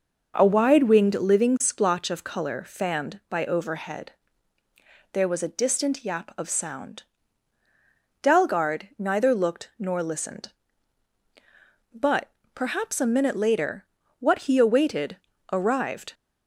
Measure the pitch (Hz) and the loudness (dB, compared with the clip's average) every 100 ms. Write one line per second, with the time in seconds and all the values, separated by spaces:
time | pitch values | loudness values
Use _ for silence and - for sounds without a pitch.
0 | _ _ _ - 196 214 240 302 240 220 | _ _ _ 4 4 6 6 4 6 6
1 | 202 202 190 202 240 254 - - 196 175 | 6 0 2 4 4 2 -2 0 0 0
2 | - 175 - 190 147 120 - - 185 156 | -4 -8 -8 -6 -6 -6 -10 -6 -4 -4
3 | 147 202 _ 175 156 175 160 160 - 151 | -6 -12 _ -6 -2 -2 -2 -8 -8 -12
4 | - _ _ _ _ _ _ _ _ - | -14 _ _ _ _ _ _ _ _ -20
5 | _ 196 190 175 165 - 254 - 285 269 | _ -4 -2 -2 -4 -2 -2 0 -2 -2
6 | 214 170 - - 165 - 165 135 - - | -6 -8 -10 -12 -6 -6 -6 -12 -14 -18
7 | _ _ _ _ _ _ _ _ _ _ | _ _ _ _ _ _ _ _ _ _
8 | _ _ 269 330 370 175 156 156 - - | _ _ 4 4 4 0 -2 -4 -10 -8
9 | 196 202 262 226 175 170 - _ 185 180 | -4 2 2 2 0 -4 -20 _ -4 -4
10 | 165 156 - - - _ _ _ _ _ | -4 -6 -8 -12 -18 _ _ _ _ _
11 | _ _ _ _ _ _ _ _ _ 233 | _ _ _ _ _ _ _ _ _ -2
12 | 285 240 - _ _ - 254 370 440 - | 0 0 -4 _ _ -8 -4 -4 -6 -2
13 | 240 240 277 185 214 208 143 190 _ _ | 0 2 0 0 0 0 -2 -8 _ _
14 | _ _ 254 - - 262 226 247 302 151 | _ _ 0 0 2 4 4 4 2 -2
15 | 147 185 _ _ - 190 196 262 143 - | -6 -10 _ _ -6 -2 0 -2 -4 -8
16 | - - _ _ | -14 -20 _ _